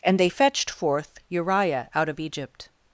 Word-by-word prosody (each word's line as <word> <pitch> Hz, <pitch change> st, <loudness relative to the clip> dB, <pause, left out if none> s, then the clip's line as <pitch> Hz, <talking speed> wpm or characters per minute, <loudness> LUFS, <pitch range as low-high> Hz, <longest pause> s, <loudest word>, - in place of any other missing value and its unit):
and 190 Hz, +1 st, +4 dB
they 180 Hz, -1 st, +6 dB
fetched 275 Hz, +9 st, +3 dB
forth 150 Hz, -2 st, -3 dB
Uriah 175 Hz, -, 0 dB
out 155 Hz, 0 st, +1 dB
of 155 Hz, 0 st, -6 dB
Egypt 150 Hz, -4 st, -9 dB
165 Hz, 165 wpm, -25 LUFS, 150-190 Hz, -, they